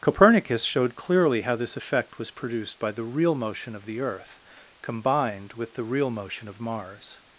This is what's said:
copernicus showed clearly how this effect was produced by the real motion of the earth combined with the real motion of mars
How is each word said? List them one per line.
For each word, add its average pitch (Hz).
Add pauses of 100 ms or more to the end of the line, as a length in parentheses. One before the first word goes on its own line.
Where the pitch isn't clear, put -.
copernicus 185
showed 127
clearly 165
how 123
this 117
effect -
was -
produced 113
by 110
the 110
real 151
motion 110
of 98
the 110
earth 107 (420)
combined 113
with 113
the 120
real 131
motion 104
of 98
mars 107 (200)